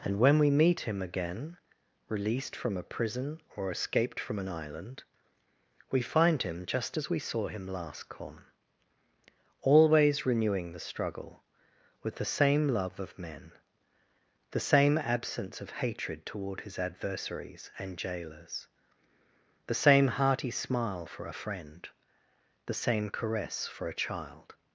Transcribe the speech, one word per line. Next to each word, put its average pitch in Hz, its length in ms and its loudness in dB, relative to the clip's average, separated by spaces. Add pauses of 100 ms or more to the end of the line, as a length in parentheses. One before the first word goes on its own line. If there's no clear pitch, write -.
And 98 160 0
when 143 200 8
we 147 100 6
meet 160 320 4
him 101 200 -2
again, 92 560 -4 (520)
released 110 460 -2
from 104 200 -2
a 90 80 -4
prison 123 560 -4 (160)
or 98 140 -2
escaped - 500 -4
from 107 200 -4
an 95 80 -4
island, 85 560 -8 (880)
we 131 100 2
find 160 400 4
him 87 240 -4
just - 320 -4
as 147 140 -4
we 165 100 0
saw 107 280 -2
him 95 200 -6
last; 87 400 -6
come 82 380 -12 (1160)
always 151 640 8
renewing 104 460 2
the 85 80 -10
struggle, - 640 -6 (600)
with 113 140 -4
the - 100 -4
same 147 440 4
love 95 280 0
of 95 200 -8
men, 80 340 -10 (1000)
the 117 80 0
same 143 380 4
absence 120 600 -4
of 98 120 -10
hatred 95 540 -6
toward 98 360 -6
his - 160 -10
adversaries 90 1000 -6
and 95 180 -6
jailers, 85 680 -8 (1000)
the - 80 -4
same 139 360 6
hearty 135 420 0
smile 107 560 -2
for 90 200 -10
a 85 60 -8
friend, 85 560 -10 (800)
the 113 80 -4
same 107 360 0
caress 110 560 -4
for - 220 -6
a 82 60 -4
child. 78 600 -6 (200)